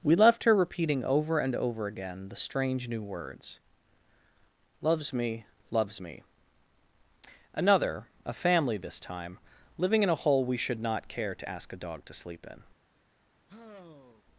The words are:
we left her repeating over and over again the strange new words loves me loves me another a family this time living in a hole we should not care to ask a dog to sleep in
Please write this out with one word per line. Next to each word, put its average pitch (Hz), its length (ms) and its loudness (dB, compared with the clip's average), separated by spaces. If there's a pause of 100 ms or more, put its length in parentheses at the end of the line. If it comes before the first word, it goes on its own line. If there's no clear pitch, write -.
we 156 120 6
left 220 300 6
her 226 100 8
repeating 165 500 0
over 156 320 2
and 131 180 0
over 113 300 -2
again 95 440 -6
the 98 60 -10
strange 131 540 -2
new 113 140 -4
words 87 560 -10 (1200)
loves 156 320 0
me 117 300 -2 (260)
loves 110 320 0
me 85 240 -12 (1300)
another 120 520 2 (200)
a - 60 -4
family 151 460 2
this 87 240 -8
time 90 380 -8 (380)
living 196 240 2
in 196 80 4
a 165 60 4
hole 135 300 2
we 123 100 0
should 117 240 -2
not 110 300 -2
care 104 260 -4
to - 160 -8
ask 90 240 -8
a 95 60 -10
dog 85 300 -8
to - 60 -12
sleep 85 320 -8
in - 200 -16 (1700)